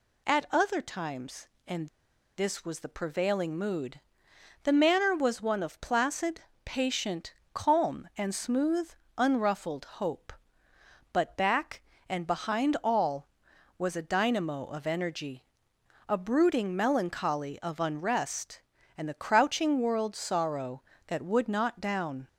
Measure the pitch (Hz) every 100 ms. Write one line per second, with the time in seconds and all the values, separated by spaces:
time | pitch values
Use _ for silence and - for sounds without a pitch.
0 | _ _ - 294 - 302 403 370 - 190
1 | 160 135 127 - - _ - 175 156 _
2 | _ _ _ - 196 - 170 160 156 -
3 | 170 160 185 202 165 156 208 175 127 -
4 | _ _ _ - - - - 285 311 370
5 | 392 349 262 226 220 214 165 - - 233
6 | 262 - 339 330 - _ - 262 262 -
7 | 220 170 - - _ - - 320 220 135
8 | - - 196 196 - 247 302 339 330 -
9 | _ - 262 254 208 196 175 143 - -
10 | 180 - - - _ _ _ _ - -
11 | _ 180 156 - 190 247 - - _ _
12 | - 180 170 170 - 214 285 285 220 226
13 | 160 143 - _ _ _ _ _ 180 170
14 | 160 185 226 226 160 143 127 151 151 170
15 | 175 156 147 127 _ _ _ _ _ _
16 | - 202 185 269 349 285 202 180 240 277
17 | 180 - 175 147 143 143 170 156 160 151
18 | 190 233 139 - - - _ _ _ -
19 | 156 147 - 220 285 - 311 285 233 226
20 | 220 - - 175 165 143 127 127 _ _
21 | - 165 156 226 233 202 233 - 202 202
22 | 165 135 131